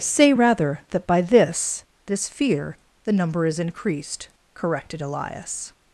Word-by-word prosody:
"Say 290 -2 +6
rather 225 - +3
that 180 -1 -3
by 175 -1 +4
this 180 -1 +3 0.2
this 200 -1 -2
fear 205 - -2 0.3
the 215 - -2
number 170 -4 +1
is 160 +1 -1
increased," 170 -2 -5 0.2
corrected 160 -2 -5
Elias. 145 +1 -7
175 Hz, 130 wpm, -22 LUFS, 160-210 Hz, 0.3 s, Say